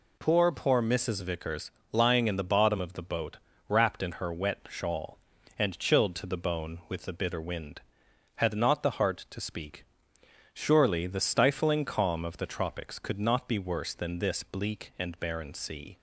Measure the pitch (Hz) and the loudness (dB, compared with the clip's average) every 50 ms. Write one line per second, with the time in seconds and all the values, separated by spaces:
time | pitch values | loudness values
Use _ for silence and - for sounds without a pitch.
0 | _ _ _ _ - 160 165 175 170 175 147 - - 143 131 123 113 113 123 127 | _ _ _ _ 2 4 6 6 6 4 2 2 2 4 4 4 4 4 2 2
1 | - - 107 98 98 90 87 - - 85 78 76 - - _ _ _ _ - 113 | 2 -2 -2 -2 -2 -4 -4 -4 -4 -6 -4 -4 -6 -12 _ _ _ _ 2 4
2 | 117 120 123 123 120 110 98 95 92 95 101 101 107 107 107 95 92 87 90 - | 4 6 4 4 4 2 0 0 0 4 6 6 6 6 4 2 -2 -4 -6 -10
3 | 85 - 87 85 78 82 - - _ _ _ _ _ - 104 110 117 107 - - | -8 -6 -6 -4 -4 -6 -10 -16 _ _ _ _ _ 2 4 4 4 4 2 -2
4 | 95 87 85 - 95 87 85 85 95 101 95 - _ - - - - 87 85 78 | -6 -4 -4 -4 -4 -4 -2 0 0 -2 -2 -2 _ -14 -10 -6 -4 -4 -2 -4
5 | 78 - - _ _ _ _ _ _ - _ - 107 98 90 - - - 156 139 | -6 -8 -14 _ _ _ _ _ _ -18 _ -2 -2 -2 -2 -4 0 2 4 4
6 | 110 95 87 - - 92 92 85 - 90 85 82 80 80 82 85 - - 95 87 | 4 2 -2 -8 -6 -6 -6 -2 -2 -2 -2 -2 -4 -6 -8 -10 -8 -8 -8 -8
7 | - - 85 - 98 87 90 82 80 85 87 85 78 73 - - - _ _ _ | -6 -10 -4 -4 -2 -2 -2 -4 -4 -4 -4 -4 -6 -10 -14 -16 -20 _ _ _
8 | _ _ _ _ _ _ _ - 113 110 104 104 117 123 151 - - 131 - - | _ _ _ _ _ _ _ 0 0 0 2 2 2 2 2 2 0 -4 0 2
9 | 110 95 90 - - _ - - - - - 87 76 73 - - - _ _ _ | 0 0 0 -4 -12 _ -12 -12 -12 -10 -10 -10 -10 -10 -14 -20 -20 _ _ _
10 | _ _ _ _ _ _ - - _ _ _ - - - 151 156 143 110 90 85 | _ _ _ _ _ _ -20 -20 _ _ _ -8 2 4 6 6 6 6 4 0
11 | 87 90 92 95 - - - - 120 139 143 - 156 156 151 151 143 - - - | 0 -2 -2 -2 -2 0 4 4 4 4 4 2 0 0 0 0 -2 -2 0 0
12 | 101 90 85 80 82 85 85 - 90 - - - 98 82 - - - - - - | 2 2 0 -2 -4 -6 -4 -6 -8 -8 -4 -4 -4 -4 -4 -8 -12 -12 -14 -10
13 | - - 104 98 104 113 120 127 - - 110 101 90 90 87 78 71 - - - | -6 -6 -4 -2 0 0 0 0 0 -2 -4 -2 -2 -4 -4 -4 -4 -6 -6 -6
14 | 87 85 87 87 98 95 87 - - _ - 95 101 107 107 - - - _ - | -4 -4 -2 -2 0 -2 -2 -2 -8 _ -6 -4 -4 -4 -4 -8 -12 -18 _ -6
15 | - 87 82 _ 87 82 82 82 78 71 71 - - - 82 73 71 - - _ | -6 -6 -4 _ -4 -4 -4 -4 -6 -8 -10 -10 -10 -10 -10 -10 -12 -14 -16 _